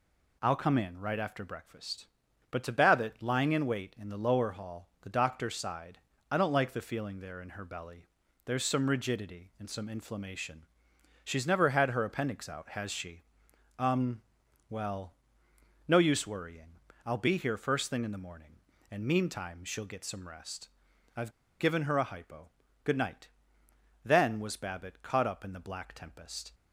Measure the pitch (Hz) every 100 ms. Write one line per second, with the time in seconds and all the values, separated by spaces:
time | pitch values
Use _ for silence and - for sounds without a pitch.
0 | _ _ _ _ 117 135 151 135 92 90
1 | 101 107 107 - 90 85 - - - -
2 | - _ _ _ _ 127 127 117 170 147
3 | 110 - 113 127 139 156 135 107 95 -
4 | 104 101 113 127 110 92 92 87 - _
5 | 98 117 127 - 120 - 101 82 87 90
6 | _ _ _ 156 185 143 127 117 - 113
7 | 104 95 92 90 90 98 90 87 85 87
8 | - _ _ _ - 127 - 143 135 135
9 | 127 113 98 87 92 _ 101 - 107 110
10 | - 104 98 95 - 80 80 _ _ _
11 | _ _ - 135 131 190 160 139 139 123
12 | 110 - 139 98 - 80 - 107 101 -
13 | 90 82 _ _ _ _ _ - 127 127
14 | 123 113 _ _ _ _ _ 110 104 98
15 | 92 _ _ _ _ _ _ _ - 175
16 | 170 139 - 101 85 82 80 85 _ -
17 | 117 120 127 185 135 107 - 135 - 127
18 | 113 98 92 82 76 - _ _ _ 101
19 | 113 175 180 110 87 85 90 - 101 98
20 | - 101 90 80 - - - _ _ _
21 | _ - 117 _ _ _ 160 160 147 143
22 | 123 87 - 78 - _ _ _ - 135
23 | 107 71 - _ _ _ _ _ _ _
24 | 113 160 135 110 107 - 98 92 92 -
25 | - 131 117 95 101 90 90 92 - -
26 | 85 - 82 - - _ _